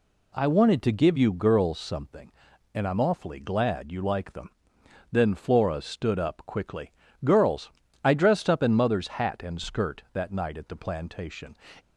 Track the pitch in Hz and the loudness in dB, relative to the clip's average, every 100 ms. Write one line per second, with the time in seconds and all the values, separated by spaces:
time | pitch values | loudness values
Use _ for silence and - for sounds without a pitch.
0 | _ _ _ - 143 165 226 156 123 107 | _ _ _ -4 2 4 4 4 0 4
1 | 165 147 120 90 107 113 87 78 - 85 | 2 4 2 2 4 4 2 -4 -8 -8
2 | 71 76 - _ _ _ _ 110 98 95 | -10 -18 -20 _ _ _ _ -6 -2 0
3 | 147 180 87 71 71 98 120 73 71 90 | -2 -2 -8 -12 -4 -2 0 -2 -8 -6
4 | 98 98 - - - _ _ _ _ - | -2 -4 -4 -14 -16 _ _ _ _ -20
5 | _ 117 113 90 - 123 101 73 - - | _ 2 2 2 2 4 4 0 -8 -4
6 | 113 92 82 - - 107 92 85 71 _ | -2 -2 -4 -6 -8 -8 -6 -10 -14 _
7 | _ _ 123 202 143 71 - _ _ _ | _ _ 2 4 4 -2 -10 _ _ _
8 | 135 147 190 208 - 165 123 113 120 104 | 0 4 4 2 0 2 4 4 2 0
9 | - - 113 - 87 87 - - 90 69 | -4 -4 -4 -4 -10 -10 -8 -4 -4 -6
10 | _ 95 90 95 82 80 - 82 - 80 | _ -8 -6 -6 -6 -8 -14 -10 -8 -8
11 | 85 - 82 - - - - - _ | -8 -10 -12 -12 -18 -20 -20 -20 _